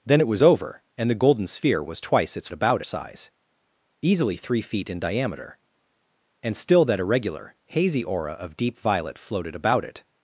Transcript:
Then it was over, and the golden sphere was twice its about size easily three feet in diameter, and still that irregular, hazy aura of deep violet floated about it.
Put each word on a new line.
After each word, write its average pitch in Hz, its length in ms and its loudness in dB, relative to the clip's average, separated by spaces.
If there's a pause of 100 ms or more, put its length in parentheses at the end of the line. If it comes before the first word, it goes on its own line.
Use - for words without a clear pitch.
Then 147 160 6
it 143 60 2
was 110 160 2
over, 147 400 4 (140)
and 117 140 0
the 110 120 0
golden 127 240 4
sphere 90 380 0
was 80 160 -10
twice 104 360 0
its - 160 -8
about 104 300 0
size - 480 -10 (720)
easily 151 360 2
three 120 240 -2
feet 101 260 -6
in 90 120 -8
diameter, 87 580 -6 (880)
and 110 120 -4
still 175 300 4
that 107 140 0
irregular, 95 560 -4 (100)
hazy 156 380 -2
aura 82 300 -4
of 82 220 -12
deep 120 220 -4
violet 87 400 -2
floated 85 380 -8
about 104 280 0
it. - 200 -16 (220)